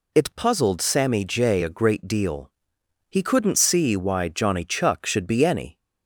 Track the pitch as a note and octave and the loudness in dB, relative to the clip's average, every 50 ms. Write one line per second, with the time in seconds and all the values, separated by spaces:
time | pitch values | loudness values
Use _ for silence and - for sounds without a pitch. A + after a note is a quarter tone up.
0 | _ _ _ D#3 C#3+ - _ - - A#3 B3 - C3 G2+ F#2+ F2 - - - D3 | _ _ _ 0 0 0 _ -4 -2 -2 0 2 0 0 0 0 -2 0 0 0
1 | C3+ C3 A#2+ G#2 G2 F2+ - A#2 B2 A#2 G2+ F#2 E2+ E2 D#2+ - A2+ A2 G#2+ - | 0 2 0 0 -2 -2 -2 0 2 2 2 0 0 -4 -2 0 2 2 2 0
2 | - F#2+ A2 G#2+ G2 F2 D2+ C#2+ C#2 - _ _ _ _ _ _ _ _ _ _ | -4 -4 -2 -2 0 -2 -4 -6 -10 -16 _ _ _ _ _ _ _ _ _ _
3 | _ _ - G3 F#3 - C4 C4 G#3+ G3 - - - - - F3 D#3+ B2 G#2 F#2+ | _ _ -4 -2 0 2 0 2 2 2 2 2 2 2 2 2 2 2 0 0
4 | F2+ G2 F#2+ F#2 F2 E2+ E2 - A2+ G2+ F#2+ F2+ E2+ - - - F3+ D#3 F2+ - | 0 0 0 0 -2 -2 -2 0 0 0 0 -2 -4 -6 -4 0 0 0 0 -2
5 | - - - A2 F#2 E2+ A2+ A#2 C#3+ F3 D#3 G#2 B1 - - _ _ _ _ _ | -6 -4 -2 -2 -2 0 2 2 2 2 2 -2 -6 -10 -16 _ _ _ _ _
6 | _ | _